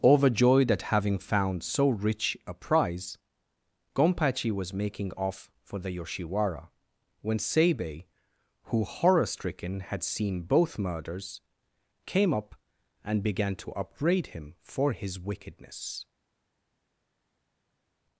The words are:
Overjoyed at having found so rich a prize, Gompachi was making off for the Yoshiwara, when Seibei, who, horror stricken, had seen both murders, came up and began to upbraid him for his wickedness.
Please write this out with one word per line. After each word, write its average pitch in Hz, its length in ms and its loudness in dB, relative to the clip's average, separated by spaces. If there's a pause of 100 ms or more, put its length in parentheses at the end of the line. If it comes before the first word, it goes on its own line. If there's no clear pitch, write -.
Overjoyed 127 680 6
at 98 120 2
having 104 360 2
found 95 440 0
so - 240 2
rich 107 480 0 (120)
a 87 80 -8
prize, 95 640 0 (760)
Gompachi 147 560 2
was 95 220 -2
making 101 440 -2
off 95 320 -4 (100)
for - 180 -10
the 92 120 -4
Yoshiwara, 87 800 -4 (520)
when 110 180 -2
Seibei, 107 680 0 (580)
who, 110 220 0
horror 170 400 2
stricken, 95 560 -6
had 95 200 -6
seen 95 420 -4
both 151 340 2
murders, 90 640 -6 (640)
came 190 260 2
up 107 240 -2 (500)
and 104 200 0
began 101 320 0
to - 160 -12
upbraid 160 560 -2
him 78 340 -12
for 139 300 -2
his 95 260 -6
wickedness. - 880 -10 (2250)